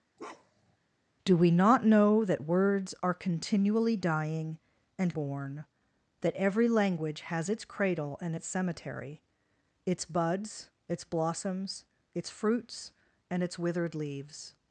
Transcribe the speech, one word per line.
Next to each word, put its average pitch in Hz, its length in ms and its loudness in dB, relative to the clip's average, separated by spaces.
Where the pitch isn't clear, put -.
Do 185 120 6
we 170 140 6
not 202 340 6
know 214 400 6
that 165 220 0
words 190 560 0
are 180 120 0
continually 208 840 0
dying, 160 600 -2
and 180 160 0
born; 139 540 -6
that 175 140 0
every 202 340 2
language 180 520 0
has 165 280 -4
its 220 160 -4
cradle 165 560 -2
and 165 140 -4
its 160 140 -8
cemetery 147 760 -6
its 180 200 -2
buds, 175 640 -4
its 170 160 -4
blossoms, 180 800 -4
its 170 160 -8
fruits - 600 -4
and 180 120 -2
its 175 140 -4
withered 170 380 -2
leaves? 143 600 -10